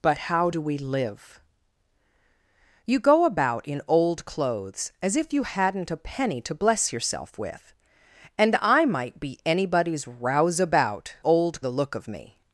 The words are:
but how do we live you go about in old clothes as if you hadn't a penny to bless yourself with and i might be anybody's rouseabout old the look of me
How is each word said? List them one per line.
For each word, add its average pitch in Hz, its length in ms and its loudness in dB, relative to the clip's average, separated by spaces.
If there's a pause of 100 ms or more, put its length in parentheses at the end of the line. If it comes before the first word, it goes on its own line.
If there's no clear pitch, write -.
but 151 160 2
how 175 320 0
do 160 140 -2
we 151 160 -4
live 135 640 -6 (1400)
you 247 140 0
go 294 260 6
about 143 420 0
in 143 200 -6
old 165 380 2
clothes 110 680 -4 (100)
as 196 140 0
if 311 160 -2
you 285 100 0
hadn't 190 480 -2
a 165 60 -4
penny 175 460 -4
to 156 120 -8
bless 214 360 0
yourself - 460 -8
with - 360 -10 (640)
and 220 240 4
i 262 240 4
might 135 340 -2
be 139 260 -10
anybody's 170 640 0
rouseabout 143 1160 0
old 165 380 2
the 127 120 -4
look 135 240 -2
of 104 120 -8
me 104 320 -14 (140)